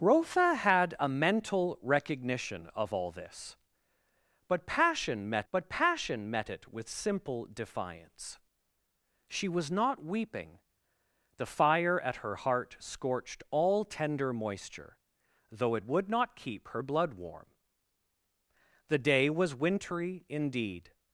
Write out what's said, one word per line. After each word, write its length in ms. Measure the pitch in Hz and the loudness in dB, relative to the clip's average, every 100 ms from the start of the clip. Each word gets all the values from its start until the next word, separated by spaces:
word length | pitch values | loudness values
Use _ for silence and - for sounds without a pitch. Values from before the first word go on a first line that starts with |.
Rotha 540 | 175 311 330 359 349 | 6 6 4 4 4
had 400 | 226 202 185 180 - | 4 4 4 4 0
a 80 | 139 | 0
mental 680 | 135 160 220 - 196 180 - | 2 2 2 0 0 0 -2
recognition 880 | 120 143 - 139 123 123 - 95 82 | 2 2 2 -4 -2 -4 -4 -10 -10
of 180 | 104 104 | -4 -2
all 200 | 101 90 | -2 -2
this; 440 | 87 85 - - - _ _ _ _ _ _ _ _ _ | -8 -14 -14 -16 -18 _ _ _ _ _ _ _ _ _
but 180 | 180 | -2
passion 640 | - - 339 311 - 110 101 | 0 4 4 4 -2 -4 0
met 180 | 110 - | -2 0
but 180 | 185 - | -4 -4
passion 640 | - 339 339 - 123 104 | 0 2 2 -4 -4 -2
met 180 | 113 110 | -4 -4
it 240 | 92 - | -10 -10
with 160 | 110 113 | -10 -10
simple 600 | - 214 196 - 120 - | -6 -2 -2 -4 -8 -8
defiance. 920 | 107 110 - 90 82 82 - - - _ _ _ _ _ _ _ _ _ | -10 -6 -6 -6 -10 -18 -18 -16 -16 _ _ _ _ _ _ _ _ _
She 220 | - 196 | -4 0
was 220 | 175 143 | 0 0
not 340 | 185 247 262 | 2 2 0
weeping; 540 | 156 214 220 104 80 - _ _ _ _ _ _ _ _ | -4 -4 -4 -8 -10 -16 _ _ _ _ _ _ _ _
the 100 | 123 | -6
fire 520 | - 151 160 175 180 | 4 4 6 2 0
at 160 | 127 - | -2 -4
her 180 | 110 | -6
heart 420 | 98 131 123 - - | -2 0 0 0 -14
scorched 640 | - - 131 127 - - - | -14 -6 -2 -4 -6 -16 -4
all 340 | 147 175 202 | 2 4 2
tender 480 | 208 - 151 147 135 | 0 -2 -2 0 -2
moisture, 680 | 120 110 98 - - 71 _ _ _ _ _ _ | -2 -4 -4 -10 -16 -18 _ _ _ _ _ _
though 220 | 107 120 | -2 0
it 140 | 113 101 | 0 2
would 200 | 160 196 | 0 2
not 280 | 226 240 | 0 -2
keep 320 | - 135 101 - | -4 -10 -10 -8
her 160 | 113 | -8
blood 320 | 131 147 170 | -2 0 0
warm. 340 | 98 87 78 - _ _ _ _ _ _ _ _ _ _ _ _ _ _ | -4 -12 -12 -20 _ _ _ _ _ _ _ _ _ _ _ _ _ _
The 100 | 147 | 0
day 320 | 131 135 143 | 4 4 4
was 240 | 156 180 | 2 0
wintry 680 | 127 160 196 - 175 175 185 _ | 2 0 0 -2 -4 -4 -8 _
indeed. 640 | 151 147 127 107 87 - _ _ | -2 0 0 -2 -6 -14 _ _